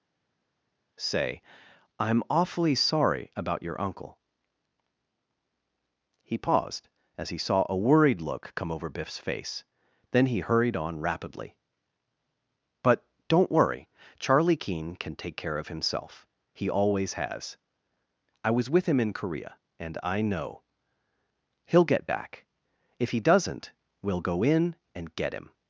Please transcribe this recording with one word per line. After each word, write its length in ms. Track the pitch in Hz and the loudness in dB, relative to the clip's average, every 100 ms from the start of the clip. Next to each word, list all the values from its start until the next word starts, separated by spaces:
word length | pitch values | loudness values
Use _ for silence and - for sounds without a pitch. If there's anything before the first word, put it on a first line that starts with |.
| _ _ _ _ _ _ _ _ _ - | _ _ _ _ _ _ _ _ _ -10
Say, 440 | - 90 67 60 - - - - _ _ | -4 -2 -2 -6 -16 -20 -20 -20 _ _
I'm 240 | 110 113 - | 0 0 2
awfully 460 | 151 175 - 165 | 0 0 0 0
sorry 560 | 123 - 156 120 69 - | 2 0 2 2 0 -6
about 280 | - 87 85 | -8 -4 -4
your 180 | 85 - | -4 -4
uncle." 380 | 95 - - - _ _ _ _ _ _ _ _ _ _ _ _ _ _ _ _ _ _ _ _ | -6 -6 -16 -18 _ _ _ _ _ _ _ _ _ _ _ _ _ _ _ _ _ _ _ _
He 140 | _ 113 | _ -4
paused, 520 | - 143 - - _ _ _ - | 0 0 0 -12 _ _ _ -10
as 120 | 82 | -8
he 80 | 90 | -6
saw 280 | - 98 - | 0 2 2
a 100 | 95 | 0
worried 440 | 110 156 151 95 | 4 6 6 2
look 320 | 78 64 - | -4 -8 -8
come 160 | - 87 | -8 -6
over 180 | 80 80 | -6 -6
Biff's 300 | 73 78 - | -8 -10 -8
face. 440 | - 57 - - _ _ _ _ _ | -6 -6 -8 -14 _ _ _ _ _
Then 160 | 123 131 | 2 4
he 140 | 110 | 0
hurried 360 | 82 117 120 98 | 2 2 2 0
on 240 | 78 80 | -4 -4
rapidly. 560 | 82 82 - - 53 _ _ _ _ _ _ _ _ _ _ _ _ _ | -4 -4 -8 -10 -14 _ _ _ _ _ _ _ _ _ _ _ _ _
"But 220 | 127 117 _ _ _ | 2 2 _ _ _
don't 220 | 160 185 | 2 4
worry. 380 | 160 87 64 - _ - _ | 4 2 0 -12 _ -20 _
Charlie 380 | - 139 170 160 | 2 4 4 0
Keene 380 | - 82 80 | -2 -6 -6
can 200 | 90 - | -8 -10
take 220 | 76 90 - | -8 -10 -6
care 200 | 85 76 | -4 -4
of 120 | 76 | -6
himself. 580 | 80 - - - - _ _ _ | -6 -4 -4 -8 -20 _ _ _
He 160 | - 95 | -6 -2
always 440 | 98 104 101 95 | 2 2 2 -2
has. 440 | - 64 52 - - _ _ _ _ _ _ _ _ | -4 -6 -6 -12 -16 _ _ _ _ _ _ _ _
I 60 | 117 | 0
was 180 | 120 120 | 0 2
with 180 | 170 180 | 2 4
him 120 | 135 | 2
in 140 | 110 | 2
Korea, 440 | - 98 73 - - _ _ | -2 -6 -6 -8 -18 _ _
and 180 | 82 78 | -8 -6
I 180 | 87 101 | -4 0
know. 420 | 110 90 65 - _ _ _ _ _ _ _ _ _ _ | 0 -2 -4 -10 _ _ _ _ _ _ _ _ _ _
He'll 200 | _ 170 | _ 4
get 240 | 170 101 - | 6 2 0
back. 380 | - - - _ _ _ _ _ _ | -4 -6 -18 _ _ _ _ _ _
If 120 | 120 | -2
he 80 | 120 | 0
doesn't, 520 | 127 190 123 64 - _ _ _ | 4 4 2 -8 -12 _ _ _
we'll 200 | 98 90 | -4 -2
go 220 | 87 87 | -2 0
in 320 | 123 160 170 165 _ | 2 4 2 -4 _
and 220 | 87 82 | -12 -12
get 180 | - 73 | -6 -6
him." 180 | - - _ | -6 -14 _